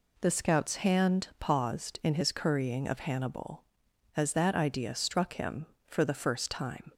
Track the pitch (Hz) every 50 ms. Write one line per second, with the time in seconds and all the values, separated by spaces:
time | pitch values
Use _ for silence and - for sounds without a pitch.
0 | _ _ _ _ - 175 - - - - 165 151 - - - - - 196 185 185
1 | 185 185 185 185 - - - _ - - 151 139 123 117 - - - - - -
2 | - 160 151 156 143 - - - - 170 147 139 131 123 120 131 143 - - -
3 | - 160 131 131 131 127 - - - - 156 - _ _ _ _ _ _ _ _
4 | _ _ _ 156 151 143 - 160 165 185 190 175 156 143 131 131 120 110 127 -
5 | - - - 175 180 - - - - 87 - - 160 - _ _ _ _ - -
6 | 156 143 139 - - 143 117 - - - - - 139 123 120 113 - - -